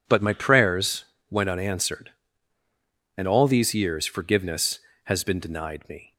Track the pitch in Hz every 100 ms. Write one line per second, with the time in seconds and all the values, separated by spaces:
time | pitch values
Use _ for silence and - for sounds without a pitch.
0 | _ 110 104 104 - 135 101 90 98 -
1 | - _ _ 104 95 90 98 92 - -
2 | - _ _ _ _ _ _ _ _ _
3 | _ - 95 110 139 127 113 107 95 78
4 | - - 87 104 90 80 - - _ _
5 | - 95 - 92 82 80 80 76 - 73
6 | -